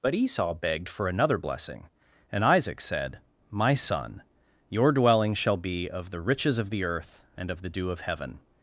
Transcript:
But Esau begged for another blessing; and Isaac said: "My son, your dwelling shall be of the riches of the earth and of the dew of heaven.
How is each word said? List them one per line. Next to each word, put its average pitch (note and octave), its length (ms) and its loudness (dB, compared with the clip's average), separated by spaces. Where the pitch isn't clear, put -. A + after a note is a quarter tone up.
But C#3 140 0
Esau D3+ 380 2
begged D#2+ 360 -2
for G2+ 180 -2
another A2 300 2
blessing; C#2 500 -6
and G#2 140 0
Isaac C3 340 2
said: C2+ 400 -4
"My G#2+ 220 2
son, F#2 500 -2
your A#2 220 4
dwelling A2+ 420 6
shall G2+ 240 2
be F2 320 -4
of F2+ 220 -8
the F2 100 -6
riches B2+ 360 0
of G#2 120 -2
the G2 140 -2
earth E2+ 400 -6
and F#2 160 -6
of E2+ 100 -6
the F#2 80 -6
dew F#2 220 -4
of E2+ 100 -6
heaven. D2+ 380 -6